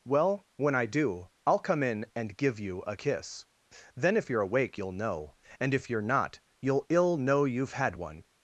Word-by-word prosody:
"Well, 185 +10 +3
when 145 +2 +2
I 125 -2 +3
do, 95 -8 -1 0.2
I'll - - +5
come 185 -8 +1
in 115 -3 -1
and 110 -3 -6
give 135 -6 +1
you 95 -3 -7
a 105 -1 -7
kiss, - - -4 0.5
then - - +3
if - - 0
you're - - +2
awake 125 -3 0
you'll 95 -2 -6
know, 90 - -5 0.2
and 130 +2 0
if 130 0 0
you're 115 -2 -1
not 130 +6 +1 0.2
you'll 135 +1 +1
ill 175 +1 +5
know 140 +1 +4
you've 130 -1 -2
had - - 0
one." 85 -2 -11
125 Hz, 200 wpm, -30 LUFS, 105-140 Hz, 0.5 s, I'll